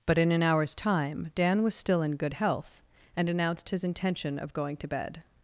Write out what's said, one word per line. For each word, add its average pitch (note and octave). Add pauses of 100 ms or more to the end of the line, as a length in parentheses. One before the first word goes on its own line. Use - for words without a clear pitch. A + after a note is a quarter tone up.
But E3
in E3
an E3+
hour's D#3+
time D#3
Dan F3+
was A3
still F3
in D3+
good C#3+
health, D#3 (320)
and F3
announced E3+
his F#3
intention F3
of -
going D3
to D3+
bed. D3 (200)